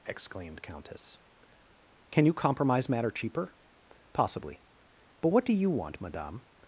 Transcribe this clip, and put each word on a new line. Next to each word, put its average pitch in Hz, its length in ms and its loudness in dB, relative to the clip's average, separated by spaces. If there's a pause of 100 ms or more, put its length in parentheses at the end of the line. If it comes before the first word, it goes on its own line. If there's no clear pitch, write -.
exclaimed 85 560 -8
Countess. - 580 -12 (920)
"Can 151 140 6
you 151 80 8
compromise 131 560 2
matter 117 220 0
cheaper?" 170 420 -6 (600)
"Possibly." - 480 -2 (600)
"But 165 80 4
what 220 200 4
do 240 60 2
you 196 180 2
want, 87 300 -4
madame?" 82 440 -8 (240)